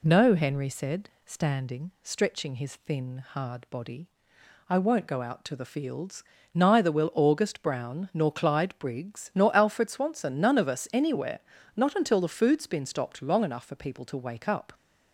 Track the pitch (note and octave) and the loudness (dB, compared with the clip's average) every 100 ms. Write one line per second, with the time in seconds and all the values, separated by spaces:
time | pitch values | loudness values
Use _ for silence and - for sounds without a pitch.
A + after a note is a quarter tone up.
0 | D#3 F3 B3 F3+ D3 C#3 C3+ - C#3 F3 | 6 6 6 4 2 0 -4 -4 -6 -6
1 | - _ _ - D#3 C3+ B2+ B2 E3+ _ | -8 _ _ -4 -2 -2 -6 -8 -10 _
2 | - - G3+ - D3+ B2 C#3 - - C#3+ | -14 -2 -2 -2 -10 -8 -8 -10 -6 -6
3 | B2+ B2+ - C#3 B2+ B2 - B2 A#2 B2 | -6 -10 -10 -8 -6 -8 -10 -10 -10 -12
4 | F3 _ _ _ - _ _ F#3 G3 A#3+ | -16 _ _ _ -20 _ _ 0 2 0
5 | - C3 A#2+ - - C3 B2 D3 C3+ B2+ | 0 -6 -6 -10 -12 -10 -8 -8 -8 -8
6 | F#3 - _ _ _ E3+ F#3 A3+ E3+ D3+ | -10 -14 _ _ _ 4 6 8 6 2
7 | D#3 - D3 D3 G#3+ - D#3 B2+ A#2+ D3 | 2 4 4 4 0 -2 -4 -4 -6 -8
8 | F#3+ D#3+ D#3 - E3 D3+ F#3 - C3+ A#2 | -6 0 0 2 2 2 0 -4 -6 -6
9 | F#3 - - F#3+ G#3 G3+ G#3+ - A3+ - | -10 -14 -6 2 4 6 2 0 -6 -2
10 | D4 D#4+ D3 C3 G#3 C#4 C#3 B2 - A#3+ | -6 -4 -6 0 2 4 2 -4 -4 -2
11 | D#4+ A3 - - _ - - - C#4 G4+ | 0 -2 -4 -10 _ -20 -12 -2 -2 0
12 | D4 G3+ E3+ - A#3 D4+ - D#3+ C3 - | 2 2 0 2 2 2 -2 -6 -4 -6
13 | C3 - C3+ G3+ F#3+ B2 - C#3 C#3+ B2+ | -6 -8 -2 0 0 -4 -12 -10 -10 -10
14 | B2+ C#3 B2 A#2 - G3+ - _ _ _ | -10 -8 -8 -6 -4 -4 -6 _ _ _
15 | _ | _